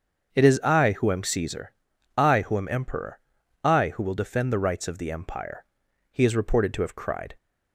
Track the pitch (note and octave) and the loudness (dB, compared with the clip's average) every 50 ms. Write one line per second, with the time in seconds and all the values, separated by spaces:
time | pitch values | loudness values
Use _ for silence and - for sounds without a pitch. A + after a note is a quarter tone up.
0 | _ _ _ _ _ _ _ C3+ C3 C#3 C3 C3 - C3 D#3 D#3+ C#3+ A2 G2 - | _ _ _ _ _ _ _ 6 6 6 6 6 2 2 2 4 4 2 2 0
1 | - G#2+ F#2 F2+ F#2+ - - G2 E2 D2 - - - - _ _ _ _ _ _ | 0 0 0 0 -4 -4 -4 -4 -4 -6 -8 -10 -12 -14 _ _ _ _ _ _
2 | _ _ _ - C#3 D3+ C3+ A2 F#2 - A2 G2+ G2 - G#2+ B2+ C3 - - - | _ _ _ 2 4 4 4 2 2 0 -2 -4 -2 -4 -4 -6 -4 -4 -6 -6
3 | - G1+ - _ _ _ _ _ _ _ _ _ - C#3+ E3 D3+ G#2+ F2 - - | -8 -8 -14 _ _ _ _ _ _ _ _ _ 0 2 2 4 2 0 -2 -4
4 | G#2 F#2+ F#2+ G#2 G2+ - - B2 B2 C3 A#2 G2+ F#2+ F#2 F2+ - - - F2 F#2 | -4 -4 -2 -4 -6 -2 -2 -2 0 0 0 2 2 0 0 -2 -6 -8 -8 -6
5 | F2 D#2 D#2+ E2 D#2+ - - A#1+ G1+ - - - _ _ _ _ _ _ _ _ | -6 -6 -6 -8 -8 -10 -10 -10 -10 -10 -12 -16 _ _ _ _ _ _ _ _
6 | _ _ _ - B2+ A#2 A2 A2+ G#2 - - A#2+ G#2 F#2 - - F2 D#2 - - | _ _ _ 2 2 4 4 0 0 2 2 2 2 2 0 -2 -4 -4 -4 -8
7 | - - - G1+ G1+ - - _ _ _ _ _ _ _ | -6 -6 -6 -6 -8 -14 -16 _ _ _ _ _ _ _